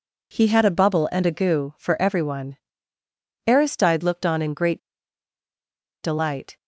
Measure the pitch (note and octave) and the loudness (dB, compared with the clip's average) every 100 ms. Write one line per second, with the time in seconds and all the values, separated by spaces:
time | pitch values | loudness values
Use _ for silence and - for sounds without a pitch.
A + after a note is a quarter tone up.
0 | _ _ _ - A3 A3+ A3 F3 G3 F#3+ | _ _ _ 0 2 4 2 2 2 2
1 | D3+ F#3 F3 D#3 F#3 D#3 C#3 _ - E3+ | 0 0 -2 0 0 0 -2 _ -4 -2
2 | G3 F3 D3 C#3 C3+ C#3 _ _ _ _ | 0 -2 -4 -6 -10 -14 _ _ _ _
3 | _ _ _ _ - C4 D4 - F3+ E3 | _ _ _ _ 2 2 2 2 2 2
4 | F3 F3 F3+ D#3+ D#3 D3 E3+ E3 _ _ | 0 -2 -2 -2 -2 -2 -2 -2 _ _
5 | _ _ _ _ _ _ _ _ _ _ | _ _ _ _ _ _ _ _ _ _
6 | E3 D#3 D#3 C#3 - - | -4 -2 -2 -6 -12 -20